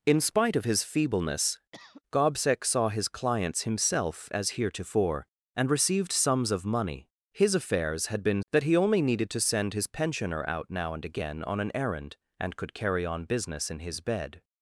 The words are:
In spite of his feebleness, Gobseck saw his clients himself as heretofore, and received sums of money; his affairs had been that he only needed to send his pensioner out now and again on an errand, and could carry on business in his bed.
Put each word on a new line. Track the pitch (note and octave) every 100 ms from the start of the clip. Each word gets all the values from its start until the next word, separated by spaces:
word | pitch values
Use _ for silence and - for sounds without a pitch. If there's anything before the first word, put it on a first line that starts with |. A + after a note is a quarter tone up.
| -
In | D3+
spite | - G#3+ A3+
of | C3+
his | A#2 G#2
feebleness, | - D#3 D3+ G#2 D#2+ D2 - - _ - - - _
Gobseck | C#3 D3+ C#3+ D3 B2
saw | - B2+ A2
his | G#2+ G2
clients | - B2+ A#2 F2 -
himself | A#2 A2 - E3+ F2 - -
as | G2+ G2
heretofore, | - G#2+ - F#2+ A2 F#2 D2 - _ _
and | - C3
received | C#3+ - F#3+ F#3
sums | - C#3+ C3 A2+
of | G2
money; | F#2+ A#2 G2 C2+ - _ _
his | - G3+
affairs | F#3+ - F#2+ D#2 D#2+ -
had | G#2+
been | G2+ G2+ -
that | D3+
he | C#3+ E3+
only | G3 G#3+
needed | C#3 A2+ A2
to | A#2
send | - A2 G2+
his | G#2 -
pensioner | - D#3+ C#3+ G2 D#2+ D2
out | E2 -
now | F#2 E2
and | D#2+ E2
again | D#2 D#2 D2+
on | D2+ G2+
an | G#2
errand, | - C3+ D#2+ C#2+ - _ _
and | F#2
could | - E2
carry | - G#2 F#2
on | F2 E2
business | E2+ A#2+ G2 D#2 -
in | D#2
his | E2+ D#2+
bed. | - A2 C#2 - _ _